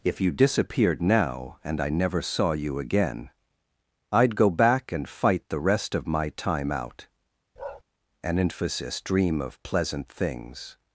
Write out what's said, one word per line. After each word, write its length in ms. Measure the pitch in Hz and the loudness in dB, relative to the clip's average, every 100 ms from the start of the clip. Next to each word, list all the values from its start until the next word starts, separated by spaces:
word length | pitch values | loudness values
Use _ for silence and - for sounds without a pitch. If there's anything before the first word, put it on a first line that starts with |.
If 160 | 90 - | -2 0
you 120 | 92 | 0
disappeared 720 | 76 139 - 98 - 98 80 | 4 4 4 -2 2 2 4
now 560 | 87 113 76 62 65 - | 2 4 2 -4 -12 -12
and 180 | 76 78 | -6 -4
I 80 | 71 | -2
never 320 | 80 90 87 | 0 0 0
saw 320 | - - 90 | -4 -2 0
you 260 | 78 73 69 | 0 -4 -4
again 500 | 64 101 85 57 57 _ _ _ _ _ _ _ _ | 0 0 0 -4 -12 _ _ _ _ _ _ _ _
I'd 240 | 104 123 107 | 2 2 4
go 140 | 104 | 2
back 420 | 85 117 127 - | 6 4 4 -2
and 160 | 80 71 | -6 -6
fight 360 | - 113 92 _ | 0 0 0 _
the 100 | 78 | -2
rest 340 | 82 104 - | 0 0 0
of 140 | 80 69 | -4 -2
my 220 | 80 78 | -2 -2
time 420 | - 101 78 71 | -4 -4 -2 -2
out, 340 | 69 60 - - _ _ _ _ - - - _ _ _ _ | -4 -6 -14 -20 _ _ _ _ -14 -14 -14 _ _ _ _
an' 160 | - 87 | -2 0
emphasis 600 | 90 - 82 - 62 - | 0 0 -6 -4 -8 -8
dream 400 | - 95 92 78 | 0 2 2 0
of 200 | 65 - | -4 -10
pleasant 440 | - 92 80 76 67 | -2 -2 -2 -6 -8
things. 680 | - 87 62 58 65 - - _ | -4 -4 -4 -12 -16 -18 -20 _